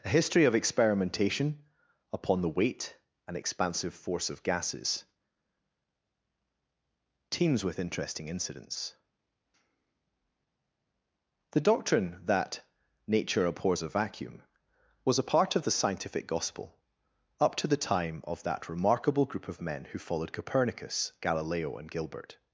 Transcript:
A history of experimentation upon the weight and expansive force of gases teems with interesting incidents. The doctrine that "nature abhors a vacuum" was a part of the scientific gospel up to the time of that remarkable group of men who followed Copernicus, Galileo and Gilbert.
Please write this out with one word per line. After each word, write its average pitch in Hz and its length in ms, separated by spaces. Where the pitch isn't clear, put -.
A - 60
history 160 360
of 113 100
experimentation 107 1040
upon 92 300
the 87 80
weight 95 480
and 87 100
expansive 87 560
force - 360
of 76 120
gases - 640
teems 143 340
with 87 160
interesting 80 480
incidents. - 680
The 151 100
doctrine 110 640
that - 360
"nature 107 380
abhors 87 360
a 80 80
vacuum" 73 520
was 131 140
a 131 40
part 180 320
of 170 80
the 113 80
scientific - 560
gospel - 500
up - 160
to - 120
the 147 100
time 82 480
of 82 180
that - 240
remarkable 117 580
group - 220
of 90 140
men 76 240
who - 140
followed 82 340
Copernicus, - 880
Galileo 80 560
and 78 140
Gilbert. - 480